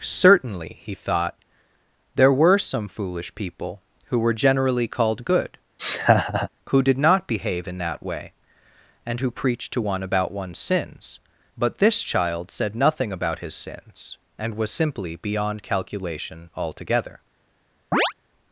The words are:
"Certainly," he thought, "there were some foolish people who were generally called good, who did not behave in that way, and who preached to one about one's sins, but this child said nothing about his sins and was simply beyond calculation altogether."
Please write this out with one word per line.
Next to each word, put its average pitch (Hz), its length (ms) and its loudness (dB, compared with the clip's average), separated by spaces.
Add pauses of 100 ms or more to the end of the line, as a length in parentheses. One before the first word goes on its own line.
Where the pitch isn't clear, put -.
"Certainly," 117 760 4
he 101 140 -8
thought, 87 400 -2 (800)
"there 135 180 6
were 165 240 4
some 117 300 0
foolish 90 480 -6
people 90 480 -6 (240)
who 123 100 0
were 117 160 2
generally 131 540 2
called 113 360 -2
good, - 360 -2 (1120)
who 135 120 4
did 131 160 4
not 170 300 2
behave 95 400 -2
in 92 100 -6
that 85 240 -4
way, 87 300 -4 (760)
and 120 140 -4
who 127 100 0
preached - 440 -4
to 127 60 0
one 101 240 -2
about 92 300 0
one's 92 260 -6
sins, - 600 -2 (380)
but 120 180 0
this 214 260 4
child 87 480 -2
said 107 240 -2
nothing 123 380 2
about 87 280 -2
his 80 140 -4
sins - 600 -6 (220)
and 110 160 -6
was 107 180 0
simply 104 460 -2
beyond 104 480 -4
calculation 90 920 -6
altogether." 90 680 -4 (1300)